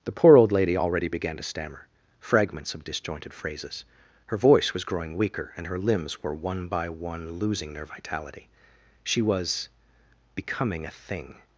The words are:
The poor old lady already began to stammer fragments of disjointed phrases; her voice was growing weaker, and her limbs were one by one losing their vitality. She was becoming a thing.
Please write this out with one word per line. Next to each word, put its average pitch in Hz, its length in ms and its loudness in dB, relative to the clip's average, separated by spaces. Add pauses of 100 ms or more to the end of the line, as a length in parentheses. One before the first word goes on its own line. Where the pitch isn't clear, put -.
The 110 80 -4
poor 160 240 10
old 113 160 10
lady 95 240 2
already 87 320 0
began 80 300 -6
to - 60 -12
stammer - 440 -12 (320)
fragments 98 540 0
of 78 100 -14
disjointed 76 520 -10
phrases; - 500 -12 (400)
her 110 120 -4
voice 127 360 6
was 90 100 -6
growing 82 320 -6
weaker, 92 400 -4
and 85 120 -10
her 90 100 -6
limbs 92 460 -2
were 78 100 -4
one 90 340 -6
by 85 220 -4
one 82 440 -8
losing 90 400 -4
their 76 120 -10
vitality. - 640 -12 (540)
She - 180 -2
was 95 460 -2 (680)
becoming 87 500 -4
a 76 60 -12
thing. 71 440 -12 (240)